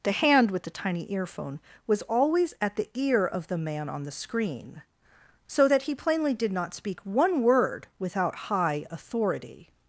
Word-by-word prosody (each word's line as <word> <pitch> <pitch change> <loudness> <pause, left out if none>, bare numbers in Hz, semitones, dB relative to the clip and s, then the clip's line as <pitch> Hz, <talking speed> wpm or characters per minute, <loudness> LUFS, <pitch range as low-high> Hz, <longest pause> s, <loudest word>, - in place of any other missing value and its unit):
The 200 - +2
hand 270 -1 +6
with 185 -1 -3
the - - -8
tiny 175 +1 -5
earphone 175 -7 -6 0.3
was 215 -1 +2
always 305 +9 +2
at 205 0 -1
the 215 - -3
ear 250 -6 +2
of 180 -3 -5
the 180 - -3
man 150 -2 -5
on 145 - -7
the 145 - -9
screen, 220 +10 -5 0.7
so 275 -2 +5
that 275 -1 +4
he 295 -1 -3
plainly 315 -2 +1
did 225 -3 -1
not 175 -1 -3
speak 195 -4 -7
one 275 - +2
word 250 +2 +3
without 185 -1 -2
high 170 -7 -1
authority. 195 - -4
205 Hz, 175 wpm, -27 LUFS, 175-265 Hz, 0.7 s, hand